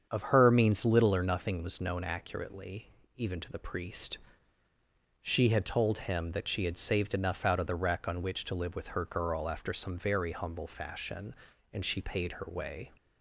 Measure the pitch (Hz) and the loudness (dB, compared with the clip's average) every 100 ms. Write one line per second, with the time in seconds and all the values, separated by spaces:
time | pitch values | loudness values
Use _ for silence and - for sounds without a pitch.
0 | _ 104 - 135 123 120 110 104 117 117 | _ -8 4 8 8 8 6 4 6 6
1 | 110 95 92 90 - 90 85 - 92 90 | 6 4 2 0 -2 -4 -4 -4 -2 -2
2 | 90 85 - - - 95 95 98 - - | -4 -6 -8 -8 -8 -10 -12 -12 -14 -20
3 | _ - 110 90 - - - 92 90 - | _ -6 -4 -4 -6 -10 -6 -6 -2 0
4 | - - - _ _ _ _ _ _ _ | 0 -2 -12 _ _ _ _ _ _ _
5 | _ _ - - 120 110 - 120 110 107 | _ _ -4 2 4 4 2 2 2 0
6 | - 87 85 85 - - 87 87 - 107 | -2 -2 -2 -4 -4 -2 -2 2 4 4
7 | 101 98 95 90 101 90 87 87 90 85 | 0 0 -2 0 0 0 0 0 0 0
8 | - 87 92 90 - 92 87 87 - 90 | -4 -4 -4 -4 -4 -4 -4 -6 -6 -6
9 | 85 90 85 80 78 78 - - - 87 | -4 -4 -2 -2 -2 -4 -4 -2 -2 -2
10 | 101 101 85 - 85 80 76 - 73 - | 0 0 -2 -4 -6 -6 -10 -10 -10 -8
11 | - 90 104 - - _ _ 107 - - | -8 -8 -10 -14 -20 _ _ -2 -2 -2
12 | - 95 87 - - 87 73 73 127 - | -2 -2 -4 -6 -8 -6 -6 -8 -14 -18
13 | _ _ | _ _